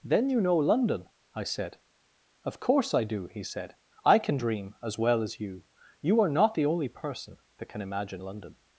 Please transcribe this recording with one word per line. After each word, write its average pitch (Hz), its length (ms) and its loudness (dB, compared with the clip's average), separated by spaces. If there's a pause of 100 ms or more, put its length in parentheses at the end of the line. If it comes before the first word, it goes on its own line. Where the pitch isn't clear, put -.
"Then 208 260 2
you 254 120 2
know 180 160 4
London?" 160 520 2 (260)
I 110 80 -4
said. - 340 -6 (680)
"Of - 160 -6
course 269 340 2
I 123 100 2
do," 104 240 -4
he 98 160 -10
said. 92 320 -10 (280)
"I 175 140 6
can 165 200 0
dream 110 460 -2
as 113 160 -6
well 113 240 2
as 107 180 -6
you. 95 240 -8 (380)
You 214 200 4
are 190 80 4
not 180 280 2
the 147 120 2
only 156 220 0
person - 500 -10 (200)
that - 120 -10
can 104 100 -8
imagine 98 400 -6
London." 95 380 -10 (220)